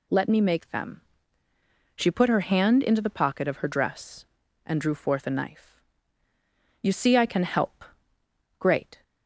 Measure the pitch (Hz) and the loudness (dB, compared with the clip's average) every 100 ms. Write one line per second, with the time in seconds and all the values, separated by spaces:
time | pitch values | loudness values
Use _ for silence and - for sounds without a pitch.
0 | _ 190 196 220 196 165 - - - - | _ 0 2 2 2 0 -4 -10 -10 -14
1 | _ _ _ _ _ _ _ _ _ - | _ _ _ _ _ _ _ _ _ -2
2 | 180 - 247 220 180 185 196 254 - 220 | -2 2 2 2 2 2 4 2 2 0
3 | 208 - 143 - 143 135 147 143 117 - | -2 -2 -2 -2 -6 -4 -4 -2 -2 -6
4 | - - - _ _ _ - 156 151 147 | -20 -20 -20 _ _ _ -6 -4 -2 -4
5 | - 139 143 135 139 - _ _ _ _ | -4 -4 -2 -6 -6 -14 _ _ _ _
6 | _ _ _ _ _ _ _ _ 196 190 | _ _ _ _ _ _ _ _ -4 -2
7 | 247 247 233 190 180 - - _ - _ | 2 2 2 -2 -2 -2 -4 _ -20 _
8 | _ _ _ _ _ _ 190 160 - - | _ _ _ _ _ _ 0 0 -2 -20
9 | _ _ | _ _